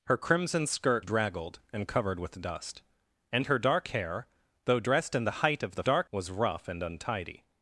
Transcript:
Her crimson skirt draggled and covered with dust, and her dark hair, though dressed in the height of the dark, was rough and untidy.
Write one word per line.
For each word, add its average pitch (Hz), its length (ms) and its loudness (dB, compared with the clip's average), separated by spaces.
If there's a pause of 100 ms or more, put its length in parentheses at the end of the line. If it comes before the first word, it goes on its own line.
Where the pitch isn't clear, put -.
Her - 120 4
crimson 170 500 2
skirt 120 380 0
draggled 92 560 -2 (140)
and 104 140 -4
covered 98 320 0
with 90 200 -8
dust, 85 420 -8 (500)
and 131 160 0
her 135 120 2
dark 143 280 2
hair, 95 400 -4 (380)
though 123 140 4
dressed 135 360 2
in 117 80 2
the 104 180 0
height 151 220 2
of 98 120 -6
the 92 80 -2
dark, 147 300 2
was 92 180 -4
rough 95 380 0
and 87 160 -4
untidy. 87 600 -6 (180)